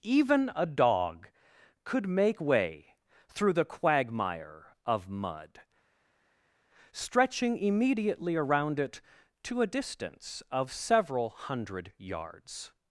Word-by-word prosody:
Even 270 +2 +4
a 175 - +1
dog 90 - +2 0.5
could 260 -5 -2
make 195 0 +2
way 80 - 0 0.3
through 205 -2 +2
the 165 -2 +3
quagmire 95 - -1
of 95 -4 -1
mud, 95 -6 -8 1.3
stretching 250 -1 +1
immediately 205 -4 +1
around 145 -1 +1
it 140 -2 -3 0.4
to 245 -1 -3
a 230 - +4
distance 270 +2 -7
of 130 0 -2
several 135 - +2
hundred 100 -8 -8
yards. 90 -4 -10
145 Hz, 100 wpm, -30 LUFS, -, 1.3 s, Even